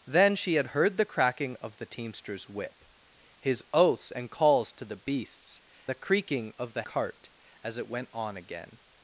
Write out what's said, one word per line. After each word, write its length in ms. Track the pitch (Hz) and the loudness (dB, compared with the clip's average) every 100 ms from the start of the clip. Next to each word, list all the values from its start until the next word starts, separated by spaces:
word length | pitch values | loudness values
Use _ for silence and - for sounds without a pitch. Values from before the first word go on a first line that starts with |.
Then 300 | - 151 202 | 2 6 6
she 200 | 202 - | 4 2
had 120 | 156 127 | 2 2
heard 300 | 143 185 185 | 2 2 2
the 80 | |
cracking 520 | 208 - 127 - 135 123 | -2 2 2 2 -6 -6
of 160 | 113 - | -12 -10
the 100 | 117 | -12
teamster's 640 | - 117 - - 98 - | -8 -8 -8 -8 -8 -8
whip, 360 | 101 95 - - - - - - - | -8 -8 -10 -20 -20 -20 -20 -20 -4
his 260 | 139 120 - | -2 -2 2
oaths 360 | 151 175 120 - | 6 6 4 -4
and 200 | 127 123 | -8 -8
calls 420 | - 151 139 107 | 2 4 4 0
to 120 | - | -8
the 120 | 107 101 | -10 -8
beasts, 640 | - 139 101 - - - - - - | -4 -4 -4 -10 -12 -14 -16 -12 -8
the 60 | |
creaking 600 | 127 - 196 - 135 110 - | -8 0 0 2 -4 -4 -8
of 160 | 123 | -6
the 80 | 117 | -6
cart 460 | 110 143 104 - - - - - | -4 -2 -2 -6 -20 -20 -20 -10
as 140 | 113 113 | -8 -6
it 100 | 107 | -6
went 220 | 120 123 | -6 -6
on 240 | 117 110 95 | -6 -6 -8
again. 420 | 85 85 - 113 - - | -10 -12 -12 -18 -20 -20